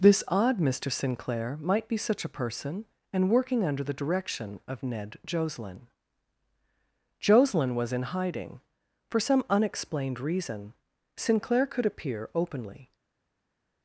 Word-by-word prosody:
This 200 0 +9
odd 215 +5 +3
Mister 140 -3 +1
Sinclair 125 0 -2
might 200 +7 +1
be 225 - -1
such 215 -4 -1
a - - -8
person 140 - -4 0.3
and 185 0 +3
working 250 0 +3
under 140 -5 0
the 145 +1 -3
direction 140 - -3
of 130 -1 -7
Ned 110 -5 -6
Joselyn. 150 - -4 1.4
Joselyn 205 - +6
was 120 0 -1
in 125 - 0
hiding, 180 +7 -4 0.5
for 230 - +3
some 265 +3 +3
unexplained 155 - 0
reason; 125 - -4 0.4
Sinclair 240 +4 +3
could 245 -3 -2
appear 130 - -3
openly. 135 - -4
160 Hz, 125 wpm, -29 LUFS, 125-205 Hz, 1.4 s, This